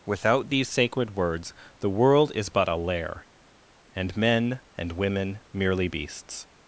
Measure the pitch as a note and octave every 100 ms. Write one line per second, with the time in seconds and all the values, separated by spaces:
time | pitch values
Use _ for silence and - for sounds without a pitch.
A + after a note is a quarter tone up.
0 | - G2+ A2 C3 - C3+ C3 - A#2+ -
1 | A2+ G2 F2 E2 E2+ - - - G2+ G2
2 | C3 C#3+ D3+ - G2+ G2+ F2 E2 F2 F2
3 | D#2+ - - _ - _ _ _ _ F#2+
4 | F#2 G#2 A2+ A#2 A#2+ B2+ - - E2+ E2+
5 | G2 G2 F#2+ G2+ - G2 F#2+ F#2 F2+ D#2+
6 | D2 - - - - _